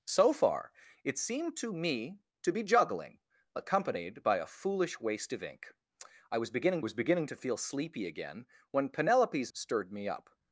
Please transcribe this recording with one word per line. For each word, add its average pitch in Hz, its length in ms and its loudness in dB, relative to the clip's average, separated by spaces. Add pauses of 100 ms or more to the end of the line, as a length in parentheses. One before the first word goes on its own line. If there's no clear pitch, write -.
(So 233 260 6
far, - 400 2 (300)
it 135 160 -2
seemed 311 380 -4
to 233 140 -6
me 165 480 -4 (220)
to 175 100 2
be 220 120 -2
juggling, 180 560 2 (360)
accompanied 104 680 -2
by 104 140 4
a 80 100 -4
foolish 190 520 -2
waste 107 320 -2
of 107 120 -4
ink. - 320 -14 (560)
I 117 80 0
was 113 100 -2
beginning 165 320 0
was 107 100 -4
beginning 160 360 2
to 123 80 -8
feel 120 220 -2
sleepy 139 480 -4
again, 82 400 -8 (240)
when 139 200 0
Penelope's 160 600 2
stirred 101 400 -4
me 101 160 -6
up.) 80 220 -6 (220)